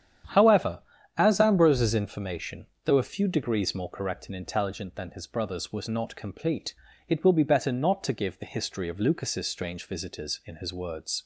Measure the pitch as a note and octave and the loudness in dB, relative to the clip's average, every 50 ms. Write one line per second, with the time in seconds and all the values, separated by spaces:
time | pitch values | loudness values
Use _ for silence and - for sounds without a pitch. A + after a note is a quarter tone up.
0 | _ _ _ _ - - - G3 A3 A3 G#3+ F#3 - F#2 E2+ - _ _ _ _ | _ _ _ _ -18 2 4 6 8 8 6 6 4 2 0 0 _ _ _ _
1 | _ _ _ - F3 G#3+ G#3 G3 G#3+ A3 G3+ F3 E3+ D#3+ C#3 B2 A#2+ G#2+ A2 A2 | _ _ _ 2 4 4 6 4 4 4 6 6 6 6 6 6 4 2 2 0
2 | G2+ G2 - G#2+ G2+ F#2 F2+ E2 - - - F2 F2+ _ _ _ _ - C#3 C3+ | 0 -2 -6 -8 -6 -6 -6 -6 -8 -10 -12 -12 -16 _ _ _ _ 4 4 4
3 | A#2+ - - - G3+ F#3+ F3 D#3 - A#2+ A2+ G#2+ G2 - - F#2+ F2+ F2 - - | 4 0 -2 -2 -2 2 0 0 0 2 0 2 0 0 -2 -6 -6 -6 -6 -6
4 | G2 F#2+ F2+ - - - F#2+ F#2 F2+ - - A2 G2+ G2 F#2+ - G#2 F#2 - - | -4 -4 -4 -6 -8 -10 -8 -8 -8 -2 -2 0 0 0 -4 -6 -10 -10 -8 -10
5 | F#2+ F2+ - F#2+ - - - A#2+ A2 G2 A2+ - - - - G#2 - - A2 A2+ | -10 -10 -10 -12 -14 -6 -4 -4 -4 -4 -4 -8 -6 -6 -8 -8 -6 -4 -4 -4
6 | A2+ A2 - - - G2+ - - - E3 D#3 G#2+ _ - - _ _ - _ _ | -4 -6 -10 -12 -12 -12 -12 -4 -4 -4 -4 -2 _ -12 -14 _ _ -20 _ _
7 | _ _ E3+ D#3 - F#3+ F3+ D#3+ D3 - D3 C3 - C#3 B2 B2+ C#3 F3 G3 - | _ _ -2 4 4 4 4 4 4 4 2 2 2 0 -2 0 0 0 0 0
8 | - - A#2 - G#2+ F#2+ - _ G2+ - - A#2 - - - - F2+ E2+ F2 F#2+ | -2 -6 -2 -2 -2 -4 -4 _ -14 -8 -6 -6 -6 -6 -6 -6 -6 -6 -2 0
9 | G#2 B2 E3+ - - - - F#2+ F2 - - - F#2 F2 F2 F2 - _ G2 E2+ | 0 0 0 0 -4 -6 -6 -6 -6 -6 -6 -6 -6 -6 -6 -10 -8 _ -8 -8
10 | F#2+ F2+ - - D2+ D#2 - - _ - D#2+ - F#2 F2 F2+ F2+ F2+ F2 D#2+ D#2+ | -8 -8 -8 -10 -8 -8 -8 -10 _ -16 -12 -10 -10 -8 -8 -6 -6 -6 -8 -8
11 | - - - - _ | -8 -8 -10 -8 _